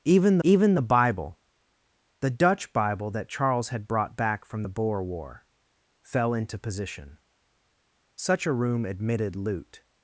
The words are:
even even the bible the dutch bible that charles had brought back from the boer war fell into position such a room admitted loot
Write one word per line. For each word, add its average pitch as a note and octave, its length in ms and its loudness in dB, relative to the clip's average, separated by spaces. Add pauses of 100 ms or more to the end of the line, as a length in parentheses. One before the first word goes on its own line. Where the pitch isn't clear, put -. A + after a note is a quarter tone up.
even F#3 380 6
even G3 340 6
the D3 80 2
bible A2+ 560 2 (800)
the C3+ 80 0
dutch F3 440 0
bible G#2 380 -2
that G#2 180 -6
charles B2+ 400 -2
had G#2 180 -8
brought A2 300 -2
back G#2+ 280 -2
from G#2+ 200 -8
the G2+ 60 -6
boer G#2+ 340 -2
war E2 440 -10 (540)
fell A#2+ 320 -2
into A2+ 240 -4
position F2+ 640 -10 (960)
such - 320 -2
a D3+ 60 0
room A#2+ 320 0
admitted G2+ 520 -2
loot G2 480 -6 (180)